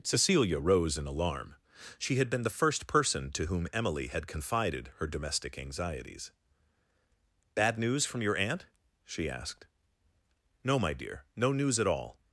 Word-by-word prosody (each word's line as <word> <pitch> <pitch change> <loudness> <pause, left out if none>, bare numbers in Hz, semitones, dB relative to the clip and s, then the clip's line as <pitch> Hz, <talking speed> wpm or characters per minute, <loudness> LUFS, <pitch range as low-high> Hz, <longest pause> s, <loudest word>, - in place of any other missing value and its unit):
Cecilia - - +5
rose 85 -1 +4
in 75 -2 -6
alarm. 70 -1 -3 0.4
She 135 - 0
had 135 -2 +3
been 125 0 -1
the 115 - +1
first 155 +4 +1
person 80 - +3
to 75 +1 -2
whom 85 0 -2
Emily 75 - -1
had - - -5
confided 75 - -2
her - - -3
domestic - - -3
anxieties. 70 +4 -7 1.2
"Bad 110 +2 +3
news 125 +5 +3
from 125 - -5
your 105 -1 +1
aunt?" 95 +1 0 0.4
she - - -4
asked. 65 -1 -8 1.0
"No, 135 +2 +3
my 90 - +1
dear; 65 - -11
no 125 +5 +3
news 135 -4 +2
at - - +3
all." - - -2
95 Hz, 155 wpm, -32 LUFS, 75-120 Hz, 1.2 s, Cecilia